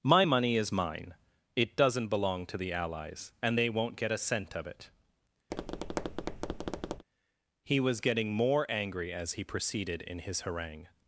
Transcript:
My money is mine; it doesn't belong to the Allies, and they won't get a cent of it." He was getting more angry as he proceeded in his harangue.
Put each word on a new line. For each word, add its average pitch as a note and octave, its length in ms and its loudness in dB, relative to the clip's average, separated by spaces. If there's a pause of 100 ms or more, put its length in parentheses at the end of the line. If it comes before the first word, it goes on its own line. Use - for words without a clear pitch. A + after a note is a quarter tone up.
My F3 220 8
money B2 320 4
is G#2+ 160 2
mine; E2+ 440 -2 (420)
it A#2+ 180 2
doesn't B2+ 320 4
belong G2 380 0
to - 120 -8
the F#2 140 -2
Allies, E2 680 -6
and A#2 160 2
they A#2 140 2
won't A2+ 260 0
get A2 160 -2
a G#2+ 60 0
cent G2+ 360 -4
of D#2+ 140 -4
it." - 220 -14 (2750)
He C#3 160 2
was B2+ 220 2
getting A2+ 320 2
more C3 340 4
angry F#2+ 460 -2
as E2+ 200 -4
he G2+ 120 -4
proceeded F2+ 560 -4
in F2 160 -8
his F2+ 240 -6
harangue. E2 480 -6 (180)